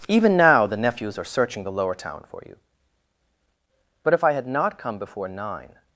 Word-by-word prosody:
Even 220 -1 +4
now 160 -11 +7
the 110 - -5
nephews 115 -2 -3
are - - -6
searching 120 -4 -3
the 95 - -8
lower 95 -1 -3
town - - -12
for - - -16
you." - - -21 1.5
"But 155 - +2
if 170 - +3
I 155 -2 +4
had 135 -3 -6
not 200 +11 -2
come 115 -7 -8
before 100 -1 -10
nine?" 100 +3 -11
120 Hz, 190 wpm, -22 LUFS, 105-160 Hz, 1.5 s, now